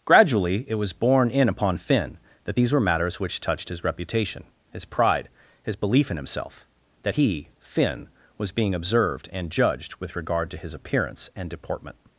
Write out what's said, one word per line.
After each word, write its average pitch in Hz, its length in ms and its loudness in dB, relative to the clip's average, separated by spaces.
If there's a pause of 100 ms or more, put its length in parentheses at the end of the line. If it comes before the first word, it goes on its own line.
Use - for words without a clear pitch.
Gradually 123 640 4
it 110 80 -2
was 104 180 -2
borne 127 360 4
in 127 180 4
upon 95 300 0
Finn 85 400 -2 (280)
that - 120 -2
these 123 160 2
were 143 80 2
matters 87 400 0
which - 220 -4
touched - 260 -2
his 85 160 -8
reputation, 87 600 -2 (280)
his - 140 -8
pride, 98 420 2 (340)
his 104 140 -6
belief 123 340 2
in 95 60 -4
himself; - 500 -8 (360)
that 101 140 -2
he, 95 360 0 (100)
Finn, 80 500 -2 (280)
was 101 140 -4
being 101 240 0
observed 90 580 0
and 87 180 -6
judged 82 460 0
with - 180 -10
regard 85 360 -4
to - 80 -10
his 78 160 -10
appearance - 600 -4
and 90 120 -8
deportment. 80 460 -8 (240)